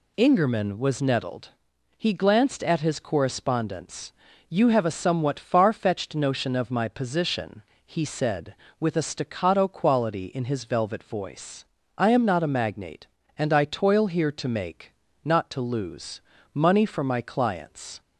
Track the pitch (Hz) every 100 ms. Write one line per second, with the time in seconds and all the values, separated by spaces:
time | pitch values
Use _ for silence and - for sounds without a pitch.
0 | _ - 262 247 139 113 104 101 135 123
1 | 135 117 87 110 - _ _ _ _ _
2 | 220 180 196 214 269 - - 170 160 147
3 | - 151 131 - - 123 107 90 87 -
4 | - _ _ _ _ 170 240 220 165 -
5 | 180 170 147 - - 180 196 214 190 170
6 | - 156 143 131 135 127 120 123 113 -
7 | 127 151 175 - 80 110 _ _ _ 165
8 | 147 - 123 92 82 - - _ 160 160
9 | - - 147 - 180 196 196 - 160 131
10 | 113 101 92 135 120 139 - 117 107 110
11 | - 107 95 65 - - _ _ _ -
12 | 190 247 226 175 160 127 110 101 87 -
13 | - _ _ - 151 151 147 - 196 208
14 | 214 170 151 143 127 113 90 - - _
15 | _ _ 143 165 - 139 120 120 90 76
16 | - - _ _ _ 143 160 202 214 -
17 | 135 123 - - 117 87 73 - - -
18 | _